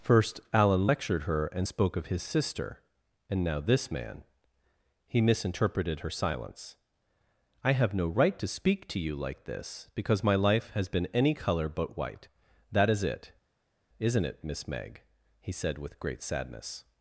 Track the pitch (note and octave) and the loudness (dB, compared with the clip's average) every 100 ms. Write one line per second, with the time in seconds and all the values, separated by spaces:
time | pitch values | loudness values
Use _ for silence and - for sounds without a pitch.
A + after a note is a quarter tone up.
0 | - A#2 - - _ A2 G#2 F#2 G2+ C#3+ | 8 6 6 -6 _ 4 6 6 4 2
1 | - F2 D#2 D#2 D#2 F#2 F#2 - F#2+ - | 0 -2 0 0 0 -2 -4 0 0 0
2 | - F#2 - D#3+ - - A1 - _ _ | -4 -6 -2 -2 -2 -6 -8 -10 _ _
3 | _ _ _ F#2+ F2 D2+ D#2+ C3 - C#2+ | _ _ _ 0 0 0 2 0 0 -6
4 | A1+ - - _ _ _ _ _ _ _ | -6 -12 -18 _ _ _ _ _ _ _
5 | _ A#2+ A2+ A2 F#2+ F2 G#2+ - E2+ D#2 | _ 2 4 2 0 0 0 0 -2 -4
6 | E2 - F2 C2 G1+ - - - _ _ | -6 -4 -4 -4 -8 -14 -20 -20 _ _
7 | _ _ _ _ _ _ C3 C3 A2 G2 | _ _ _ _ _ _ 0 2 2 2
8 | E2+ F#2 E3+ F#3+ G2+ - F#3+ G3 - F#2+ | 0 2 2 0 -8 -2 0 0 -4 -4
9 | D#2 C#2+ C2+ C2+ - G1+ - - - - | -4 -4 -6 -8 -10 -10 -10 -16 -10 -8
10 | G#2 G#2 G#2 G2 G2+ A2 - A2 F#2 F2+ | 0 2 4 4 4 2 0 -4 -2 -2
11 | F2 A#2+ C#3+ D3+ - E2+ D#2 D#2+ E2 - | 0 2 2 2 0 0 -2 -4 -6 -4
12 | C2 G#1 - _ _ _ _ G#2 G#2 G#2 | -8 -8 -20 _ _ _ _ 2 4 4
13 | F2+ - - _ _ _ _ _ _ _ | 0 -4 -12 _ _ _ _ _ _ _
14 | A2 B2 D2+ - D#2 D2 - C2 G1+ - | 0 2 0 -4 -8 -8 -6 -8 -10 -16
15 | _ _ _ _ - F#2 E2+ C#2+ C#2+ - | _ _ _ _ -10 -4 -4 -4 -8 -6
16 | D#2 B1+ - C#2 B1+ A1+ - - _ _ | -6 -6 -6 -6 -6 -12 -14 -16 _ _